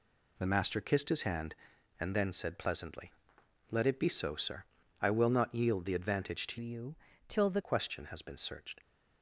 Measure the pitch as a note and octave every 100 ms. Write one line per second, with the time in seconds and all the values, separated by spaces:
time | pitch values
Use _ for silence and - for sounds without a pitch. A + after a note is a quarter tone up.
0 | _ _ _ _ F#2 G2 - A2 - C#3+
1 | - D#3+ - E2 D#2+ - - _ _ -
2 | F2 G2+ F#2+ - F2 F2 G2 F2 E2 -
3 | - _ _ - _ _ _ A2+ B2 C3
4 | F3 - D2+ D2+ - - - _ _ _
5 | G2+ G#2+ A#2 B2 A#2 A#2 A#2+ G2 F#2+ F2+
6 | F#2 G2 F2+ F2 - - A#2 A#2 B2 D#3+
7 | - - - A3 G3+ F#3+ - A#2 - -
8 | D2 F#2 - C#2 - D#2 - - _ _
9 | _ _